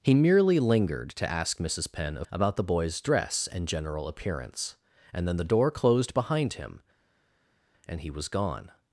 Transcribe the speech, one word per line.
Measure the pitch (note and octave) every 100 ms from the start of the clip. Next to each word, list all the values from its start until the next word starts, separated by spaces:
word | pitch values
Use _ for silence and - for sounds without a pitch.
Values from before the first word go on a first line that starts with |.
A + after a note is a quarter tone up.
He | -
merely | C3+ D#3+ G3 F#3+ E3+
lingered | A#2 A2+ F#2 C2 C2
to | - -
ask | E2 D#2+ -
Missus | E2 -
Penn | E2 - D2+ D2
a | -
about | - G2+ G2+
the |
boy's | F2+ F2 E2 -
dress | - C3+ - - -
and | F#2 E2+
general | D#2+ D#2 D2+ D2+
appearance, | - G#2 D2+ A#1 - - - _ _ _
and | - F2
then | F2
the |
door | E2+ A2 C#3
closed | - B2 A#2+ B2
behind | C3 A#2+ D#3 C3
him, | - C2 - _ _ _ _ _ _ _ _ _ _ -
and | E2
he | D#2
was | D2 D2
gone. | G2 G2 A1+ F2+ _ _